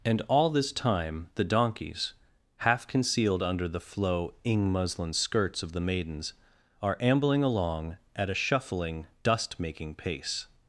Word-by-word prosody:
And 115 Hz, -1 st, +2 dB
all 150 Hz, +5 st, +5 dB
this 140 Hz, -3 st, +2 dB
time 85 Hz, -, -1 dB
the -, -, +2 dB
donkeys, 115 Hz, +1 st, 0 dB, 0.4 s
half 120 Hz, +1 st, +3 dB
concealed 120 Hz, -8 st, +2 dB
under 90 Hz, 0 st, -1 dB
the 85 Hz, +1 st, -5 dB
flow 90 Hz, -1 st, -2 dB
ing 105 Hz, -5 st, +2 dB
muslin 90 Hz, -3 st, -1 dB
skirts 80 Hz, -, +1 dB
of 80 Hz, -, -9 dB
the 90 Hz, -, -3 dB
maidens, 80 Hz, -4 st, -3 dB, 0.5 s
are 100 Hz, -1 st, +1 dB
ambling 140 Hz, +3 st, +5 dB
along 85 Hz, -8 st, -1 dB, 0.2 s
at 100 Hz, -1 st, -1 dB
a 95 Hz, -, 0 dB
shuffling, 90 Hz, -, -1 dB, 0.2 s
dust 115 Hz, -2 st, +1 dB
making 80 Hz, -2 st, -7 dB
pace. -, -, -4 dB
95 Hz, 145 wpm, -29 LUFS, 85-120 Hz, 0.5 s, all